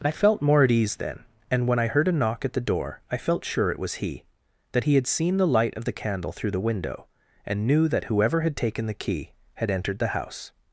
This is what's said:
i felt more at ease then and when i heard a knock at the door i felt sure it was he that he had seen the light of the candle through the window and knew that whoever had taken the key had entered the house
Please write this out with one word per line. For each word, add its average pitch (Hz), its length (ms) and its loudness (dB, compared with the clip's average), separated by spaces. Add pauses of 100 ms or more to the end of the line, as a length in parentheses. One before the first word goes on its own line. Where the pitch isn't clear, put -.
i 147 80 2
felt 208 300 2
more 147 220 6
at 123 80 6
ease 113 240 2
then - 300 -8 (260)
and 123 160 0
when 123 100 2
i 117 100 0
heard 147 200 2
a 185 40 2
knock 120 320 0
at 131 100 -4
the 131 80 0
door 82 400 -2 (100)
i 123 60 -4
felt - 280 -2
sure 101 240 0
it - 100 -2
was 90 160 -6
he 80 280 -6 (480)
that 123 140 0
he 147 120 4
had 131 120 4
seen 180 300 0
the 190 100 4
light 117 280 2
of 117 100 -8
the 120 60 -2
candle 92 400 -4
through 104 200 -4
the 95 80 -2
window 98 480 -4 (380)
and 104 220 -2
knew 156 220 4
that 117 160 0
whoever 117 360 2
had 156 140 0
taken 113 300 -2
the 110 80 -4
key - 380 -4 (240)
had - 140 -2
entered 95 300 -2
the 113 100 -2
house - 420 -8 (220)